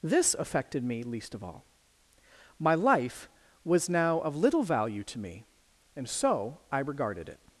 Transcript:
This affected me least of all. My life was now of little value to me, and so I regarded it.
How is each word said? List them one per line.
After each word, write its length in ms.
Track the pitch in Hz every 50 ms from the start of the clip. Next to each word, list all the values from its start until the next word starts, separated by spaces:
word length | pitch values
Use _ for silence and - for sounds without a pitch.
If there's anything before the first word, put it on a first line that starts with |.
| -
This 320 | 160 240 359 339 - - -
affected 440 | 151 - - 147 131 - - 143 120
me 200 | 123 120 117 120
least 320 | 120 117 110 - - -
of 80 | 104 101
all. 220 | 90 78 - - _ _ _ _ _ _ _ _ _ _ _ _ - - - - - - _
My 140 | 156 160 165
life 560 | 160 196 262 262 156 123 123 - - - - _ _ _ _ _ _ _
was 260 | 165 175 175 - -
now 300 | 175 170 165 165 165 165
of 160 | - 156 143
little 280 | 151 185 277 330 330 254
value 400 | 170 160 117 107 117 104 101 101
to 160 | - - 120
me, 260 | 101 90 85 101 113 _ _ _ _ _ _ _ _ _ _
and 140 | 147 131 -
so 500 | - - - 269 220 123 101 117 147 - _ _
I 80 | 147 135
regarded 500 | 139 143 139 143 131 107 98 85 82 -
it. 120 | - - _ - _ _